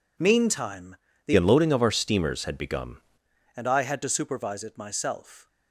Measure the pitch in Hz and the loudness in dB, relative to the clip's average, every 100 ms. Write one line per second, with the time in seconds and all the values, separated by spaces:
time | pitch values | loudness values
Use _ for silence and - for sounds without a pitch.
0 | _ _ 175 233 233 - 113 95 90 90 | _ _ 4 4 2 -2 -6 -10 -16 -20
1 | _ _ - 98 87 135 165 131 117 - | _ _ 2 4 6 6 6 4 2 0
2 | - 104 78 67 - 73 73 69 62 57 | 0 0 0 -4 -8 -8 -6 -6 -6 -14
3 | _ _ _ _ _ - 120 135 127 143 | _ _ _ _ _ -8 0 0 0 -4
4 | 131 - - 123 107 101 107 - 104 - | -4 -4 -4 -4 -6 -8 -10 -12 -10 -6
5 | 143 - - - _ _ _ | -6 -8 -12 -20 _ _ _